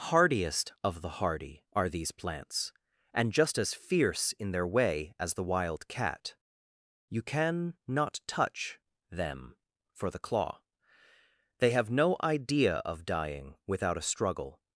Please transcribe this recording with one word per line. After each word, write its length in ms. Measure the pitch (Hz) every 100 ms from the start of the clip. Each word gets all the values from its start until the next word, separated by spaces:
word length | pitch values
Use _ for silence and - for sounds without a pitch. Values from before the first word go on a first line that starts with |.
Hardiest 680 | - 165 175 120 82 - - -
of 200 | 101 85
the 180 | 87 -
hardy 420 | 92 78 71 - _
are 140 | 104 92
these 240 | 85 78
plants 640 | - 90 76 - - - _ _ _ _
and 180 | - 117
just 280 | 147 156 -
as 160 | 101
fierce 580 | - - 180 113 80 -
in 180 | - 101
their 140 | 90
way 480 | 87 110 113 76 78 -
as 160 | 87
the 80 | -
wild 440 | 90 92 87 78 -
cat. 480 | - 104 - - - _ _ _ _ _ _ _
You 100 | 113
can 540 | - 147 160 170 175 - -
not 340 | 135 147 - -
touch 520 | - 131 - - - _ _ _
them 460 | 87 80 67 64 - _ _ _
for 160 | - 92
the 80 | 76
claw. 420 | - 110 80 - _ _ _ _ - _ _ _ _ _
They 100 | 123
have 180 | 123 113
no 280 | 127 165 185
idea 520 | 160 151 123 143 113 80
of 220 | - 82 85
dying 500 | 85 78 71 69 - -
without 300 | 95 92 80
a 60 |
struggle. 580 | - - 104 85 67 - _